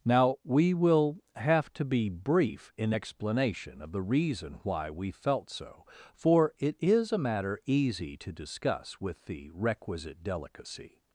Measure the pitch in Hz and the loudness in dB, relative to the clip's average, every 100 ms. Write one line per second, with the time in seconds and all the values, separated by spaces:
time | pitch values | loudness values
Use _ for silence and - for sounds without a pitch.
0 | 120 123 127 131 - 135 175 175 170 160 | 4 6 4 2 0 4 4 4 4 6
1 | 151 160 _ - 135 160 - - 139 127 | 4 -2 _ -4 2 2 0 -6 0 0
2 | 107 87 98 175 143 - - - 113 110 | 0 -2 0 2 2 -4 -16 -4 -2 -2
3 | - - 104 117 131 87 - - 80 98 | -4 -6 -2 0 0 -2 -12 -14 -8 -6
4 | 92 135 165 110 76 71 101 82 78 78 | 0 0 0 -4 -8 -8 -4 -4 -6 -6
5 | 95 - 139 135 - - 80 - - - | -6 -4 -2 -2 -4 -14 -14 -18 -20 -20
6 | - _ 165 165 156 _ 143 147 160 226 | -20 _ 4 4 4 _ -4 0 2 2
7 | 220 208 127 107 95 101 - 139 135 95 | 2 -2 0 0 -2 -4 0 2 2 -2
8 | 78 71 - - 76 - 139 71 - - | -8 -8 -10 -10 -12 -4 -2 -2 -8 -8
9 | 95 82 - 80 73 82 113 110 - 85 | -6 -6 -10 -10 -10 -4 -2 -2 -6 -8
10 | 78 73 85 87 71 - - - - _ | -8 -10 -6 -6 -8 -16 -16 -16 -16 _
11 | _ | _